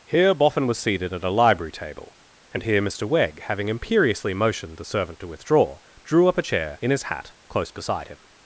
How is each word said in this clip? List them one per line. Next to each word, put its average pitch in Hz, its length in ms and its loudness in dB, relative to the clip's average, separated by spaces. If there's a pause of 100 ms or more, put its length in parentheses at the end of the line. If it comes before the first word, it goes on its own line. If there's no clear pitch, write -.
Here, 185 280 4
Boffin 143 340 2
was 120 100 0
seated 90 360 -2
at 87 100 -6
a 92 60 -2
library 101 420 4
table, - 440 -14 (380)
and 120 100 -6
here 104 180 2
Mister 101 260 -4
Wegg, 113 340 0
having 101 280 -4
imperiously 120 640 0
motioned 95 440 -2
the 80 80 -12
servant 87 340 -4
to 95 80 -12
withdraw, 85 520 2 (240)
drew 175 240 4
up 180 100 2
a 170 60 -2
chair 80 380 -4
in 123 120 -2
his 135 120 0
hat, - 300 -10 (140)
close 90 240 -4
beside 82 360 -6
him. 76 120 -18 (260)